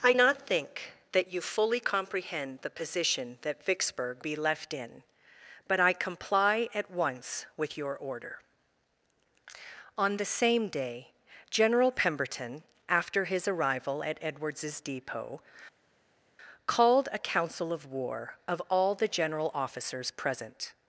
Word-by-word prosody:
I 250 0 +9
not 275 +3 +6
think - - -2 0.2
that 185 -1 +4
you 185 -1 -4
fully 220 +6 +1
comprehend 185 - -2
the - - -5
position 160 -7 -1
that 150 0 -4
Vicksburg 125 -8 -1
be 150 +1 -4
left 155 +1 -1
in; 125 -5 -9 0.7
but 190 -1 +3
I 180 0 +8
comply 200 +5 +2
at 205 -2 -3
once 140 -7 -2
with 155 -1 -3
your 140 -2 -5
order." 135 -4 -9 1.5
On 200 +1 +2
the 205 - -1
same 235 0 +3
day, 125 -5 -6 0.4
General 240 +3 +5
Pemberton, 140 - -1 0.3
after 180 +2 +3
his 185 +1 -1
arrival 140 -5 0
at 155 - -3
Edwards's 150 -1 -4
Depot, 130 -2 -8 1.3
called 245 +4 +6
a 215 - -2
council 170 -2 -1
of 160 -3 -5
war 135 -2 -6
of 175 -1 -2
all 185 +2 +3
the 220 +2 +1
general 160 -4 0
officers 130 -2 -3
present. - - -5
170 Hz, 130 wpm, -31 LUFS, 140-200 Hz, 1.5 s, I